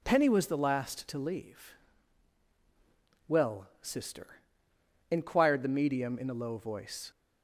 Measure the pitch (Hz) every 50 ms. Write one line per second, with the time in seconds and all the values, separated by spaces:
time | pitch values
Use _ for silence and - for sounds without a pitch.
0 | _ - 240 277 294 277 226 196 165 - 165 143 143 139 139 139 131 - - -
1 | - - - 143 135 156 185 143 - 92 113 - - - - _ _ _ _ _
2 | _ _ _ _ _ _ _ _ _ _ _ _ _ _ _ _ _ _ _ _
3 | _ _ _ _ _ - 151 165 143 113 107 98 95 - _ _ - - - 131
4 | - - - - - - - - _ _ _ _ _ _ _ _ _ _ _ _
5 | _ _ 170 170 160 - - 175 165 151 143 135 127 131 135 143 143 143 135 127
6 | 123 120 123 117 127 131 123 117 117 117 117 107 - 113 107 98 101 - - -
7 | - - _ _ _ _ _ _